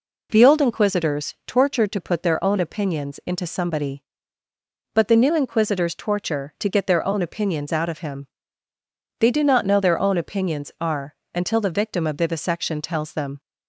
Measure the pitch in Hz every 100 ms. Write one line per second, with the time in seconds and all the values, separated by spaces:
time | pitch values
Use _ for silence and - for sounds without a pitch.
0 | _ _ _ 214 247 302 269 - 202 180
1 | 156 147 - - - 247 277 - 208 190
2 | - 175 175 160 190 202 170 - 202 156
3 | 143 - - 180 175 - 175 156 143 139
4 | _ _ _ _ _ _ _ _ _ -
5 | 214 226 262 330 262 226 214 185 170 -
6 | - 208 - 147 139 _ 202 202 - 170
7 | - 190 175 - 208 156 143 160 170 156
8 | 151 139 135 _ _ _ _ _ _ _
9 | _ _ 233 302 294 262 185 202 185 170
10 | 196 185 - 202 190 147 147 _ 165 147
11 | 139 _ _ 175 180 220 202 170 214 175
12 | 160 147 165 160 - 170 - 151 - 160
13 | 151 - 139 139 _ _